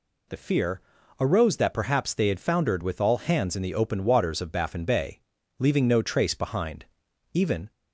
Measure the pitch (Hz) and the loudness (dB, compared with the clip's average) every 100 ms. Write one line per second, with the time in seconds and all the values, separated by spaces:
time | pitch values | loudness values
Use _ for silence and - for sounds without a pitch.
0 | _ _ _ - - 180 87 95 _ _ | _ _ _ -14 -2 -2 -2 -6 _ _
1 | _ _ 135 190 233 - 104 - 104 139 | _ _ 2 4 4 2 0 0 -2 -2
2 | - - 104 95 - 170 139 90 92 - | -2 0 0 0 0 0 0 0 -2 0
3 | 104 120 - 165 92 98 95 87 110 98 | 2 2 0 0 0 -2 -4 -2 -2 -2
4 | 98 127 85 80 87 90 80 87 85 113 | 2 2 2 -4 -6 -4 -4 -4 -2 -2
5 | 69 - _ _ _ _ 135 143 123 120 | -2 -12 _ _ _ _ 0 2 4 2
6 | 110 139 101 - - 107 80 73 - _ | 2 0 -2 -2 -6 -4 -6 -10 -20 _
7 | _ _ _ 165 185 87 101 _ _ | _ _ _ -2 0 -2 -6 _ _